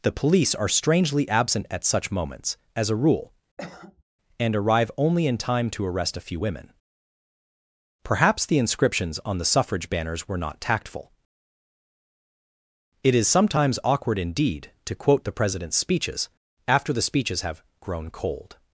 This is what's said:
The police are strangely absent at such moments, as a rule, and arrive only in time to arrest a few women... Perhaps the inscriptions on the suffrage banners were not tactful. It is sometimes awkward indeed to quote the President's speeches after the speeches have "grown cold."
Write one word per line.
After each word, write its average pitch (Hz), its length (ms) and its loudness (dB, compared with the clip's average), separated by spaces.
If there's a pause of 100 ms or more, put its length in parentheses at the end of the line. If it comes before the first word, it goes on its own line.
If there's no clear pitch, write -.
The 113 80 2
police 160 440 2
are 101 140 -2
strangely 147 600 2
absent 110 400 0
at - 160 -6
such - 260 0
moments, 80 460 -6 (180)
as 107 140 -2
a 110 60 0
rule, 120 380 0 (1040)
and 113 160 2
arrive 110 440 2
only 165 280 2
in 123 120 0
time 120 340 0
to 101 140 -4
arrest 90 300 -2
a 87 60 -8
few 85 180 -6
women... 80 340 -6 (1300)
Perhaps 147 420 2
the 156 140 2
inscriptions 107 680 0
on 95 140 -2
the 82 60 -4
suffrage 95 440 0
banners 82 380 -4
were 95 100 -4
not 78 240 -6
tactful. - 500 -4 (1900)
It 127 140 4
is 113 120 4
sometimes 151 600 2
awkward 120 340 0
indeed 85 540 -2 (100)
to - 120 -6
quote - 280 4
the 101 80 -4
President's 95 460 -2
speeches - 500 -2 (400)
after 139 240 2
the 120 100 0
speeches 123 420 -2
have 82 200 -8 (160)
"grown 82 320 -6
cold." - 460 -6 (200)